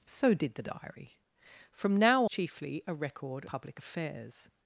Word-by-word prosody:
So 260 -4 +4
did 150 - -2
the - - -8
diary! - - -12 0.5
From 200 -1 +1
now 240 +4 +8
chiefly 160 -6 -4
a 175 - -4
record 140 -2 -7
public 135 - -10
affairs. 120 -8 -9
155 Hz, 140 wpm, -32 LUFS, 135-200 Hz, 0.5 s, now